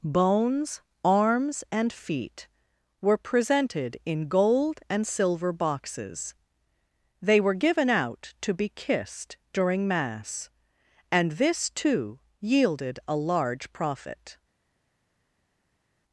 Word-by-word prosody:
Bones, 210 - +2 0.2
arms, 230 +9 +3
and 225 +2 0
feet, - - -7 0.5
were 205 +2 +4
presented 240 - 0
in 155 -1 -3
gold 235 - +3
and 205 +2 0
silver 180 -4 0
boxes. 145 - -5 0.9
They 210 +2 +6
were 200 -1 +3
given 310 - +3
out 130 - 0
to 205 -3 -1
be 205 +3 -2
kissed - - -5 0.2
during 190 0 +1
mass, 130 - -3 0.6
and 175 -3 +3
this 300 - +1
too 135 - -1 0.2
yielded 190 - +1
a 150 - -1
large 150 -5 -2
profit." 150 -6 -7
190 Hz, 100 wpm, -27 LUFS, 155-235 Hz, 0.9 s, They